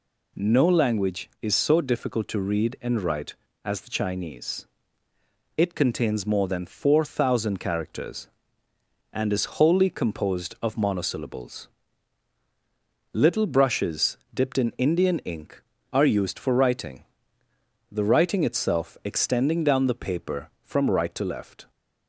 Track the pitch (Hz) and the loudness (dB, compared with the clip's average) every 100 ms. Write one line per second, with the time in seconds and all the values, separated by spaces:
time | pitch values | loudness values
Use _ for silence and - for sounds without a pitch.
0 | _ _ _ - 104 120 170 175 131 110 | _ _ _ -4 2 4 4 4 2 2
1 | 95 92 - _ 107 - - 160 135 120 | -2 -4 -16 _ -4 -2 2 2 2 -2
2 | 113 113 104 104 98 104 113 139 120 120 | -2 -4 -2 -2 0 0 0 -2 -4 -2
3 | 90 76 76 - _ _ 101 104 - - | 0 -2 -6 -16 _ _ -6 -6 -6 -4
4 | 98 92 82 64 - - - _ _ _ | -2 -2 -6 -8 -10 -12 -14 _ _ _
5 | _ _ _ _ _ - 175 - 131 113 | _ _ _ _ _ -2 -2 2 0 2
6 | 113 107 98 104 95 90 90 - 143 151 | 0 0 0 0 2 -2 -4 -2 2 2
7 | 151 - 135 123 107 98 98 85 80 - | 2 -2 0 2 0 -4 -2 -2 -4 -8
8 | 60 - - _ _ _ _ _ _ _ | -10 -10 -16 _ _ _ _ _ _ _
9 | _ 104 107 101 - - 156 185 190 - | _ -4 0 -2 -4 2 4 4 0 0
10 | 117 - 101 90 87 - 113 110 101 92 | -4 -2 -2 -2 -6 -6 -6 -2 -2 -2
11 | 87 82 71 64 60 - - _ _ _ | -6 -8 -8 -10 -12 -16 -20 _ _ _
12 | _ _ _ _ _ _ _ _ _ _ | _ _ _ _ _ _ _ _ _ _
13 | _ 107 147 214 208 131 135 - 92 78 | _ 2 2 2 0 2 2 2 -4 -2
14 | - - _ - 131 - 117 - 131 170 | -4 -6 _ -4 0 0 0 0 0 2
15 | 185 180 - 82 78 - _ _ _ 135 | 2 0 -4 -8 -10 -20 _ _ _ 2
16 | 147 104 95 - - 123 127 123 76 65 | 4 4 0 -2 0 2 2 0 -8 -14
17 | _ _ _ _ _ _ _ _ _ 104 | _ _ _ _ _ _ _ _ _ -2
18 | 104 127 175 190 139 - - 85 82 - | 4 4 4 0 0 0 0 -2 -2 -10
19 | 104 - - 120 139 165 147 135 131 117 | -8 -4 -2 0 2 2 2 2 0 -2
20 | - 87 - 71 71 _ _ 139 135 90 | -4 -4 -4 -8 -8 _ _ -2 2 2
21 | 85 - 98 65 - - - _ _ _ | 0 -4 -6 -6 -10 -20 -20 _ _ _